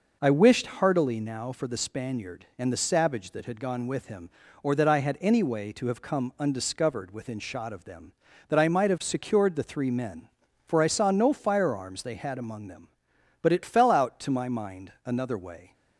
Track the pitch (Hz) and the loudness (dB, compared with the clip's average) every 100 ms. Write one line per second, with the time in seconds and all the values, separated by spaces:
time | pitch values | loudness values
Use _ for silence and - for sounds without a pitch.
0 | _ _ 143 143 233 240 - - 190 180 | _ _ 2 8 8 8 0 0 2 4
1 | 139 113 110 110 123 123 131 120 - 143 | 2 -2 -6 -8 -10 -8 -6 -6 -6 -6
2 | 127 127 92 85 - - 127 120 - 170 | -6 -6 -8 -14 -18 -4 -4 -2 0 2
3 | 160 123 92 95 90 113 131 123 120 135 | 2 -2 -8 -12 -10 -8 -6 -6 -4 -6
4 | - 101 85 _ - - 143 143 151 147 | -8 -14 -14 _ -20 -8 -2 4 4 4
5 | 139 139 190 233 160 110 104 - 123 120 | 0 -2 2 2 2 -2 -8 -6 -4 -4
6 | - 143 123 - 143 131 - - 156 123 | -6 -4 -4 -2 -2 -2 -6 0 -2 -2
7 | 92 104 117 107 - 131 113 101 - 85 | -10 -14 -10 -10 -8 -8 -10 -12 -16 -18
8 | 82 _ _ - _ 151 160 180 202 180 | -20 _ _ -20 _ 4 4 4 2 0
9 | - 156 - 214 202 156 - 151 131 123 | -2 -6 0 2 2 0 -6 -4 -2 -2
10 | 117 120 110 _ _ _ _ 165 156 - | -4 -10 -18 _ _ _ _ 2 2 2
11 | 196 190 247 285 208 202 175 101 92 92 | 2 4 2 2 -2 0 0 -4 -10 -12
12 | 127 113 143 127 117 107 101 87 87 _ | -12 -10 -8 -8 -8 -10 -12 -16 -20 _
13 | _ _ _ _ 165 175 - 226 247 165 | _ _ _ _ 2 2 2 4 6 6
14 | 123 _ - 131 123 120 104 92 95 _ | 2 _ -4 -2 -2 -6 -8 -12 -18 _
15 | - 120 127 110 87 82 - _ _ | -6 -4 -4 -6 -8 -16 -20 _ _